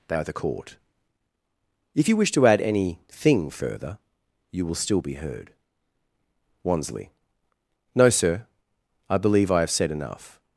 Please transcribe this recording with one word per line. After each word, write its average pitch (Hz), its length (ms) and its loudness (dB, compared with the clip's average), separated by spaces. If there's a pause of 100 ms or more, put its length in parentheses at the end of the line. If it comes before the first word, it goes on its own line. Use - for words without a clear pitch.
They 82 80 -4
are 78 80 -2
the - 100 -8
Court. - 460 -8 (1160)
If 160 140 2
you 220 80 2
wish 208 160 0
to 135 140 4
add 107 160 6
any 98 380 -2 (100)
thing 101 400 0
further 65 480 -8 (540)
you 90 140 -4
will 82 100 -4
still 95 260 -2
be 71 120 -8
heard. 69 380 -12 (1120)
Wansley. 69 460 -4 (840)
No 127 160 6
sir, 95 360 0 (640)
I 95 80 0
believe 101 340 2
I 87 100 4
have 80 80 -2
said 82 220 -2
enough. 73 480 -10 (160)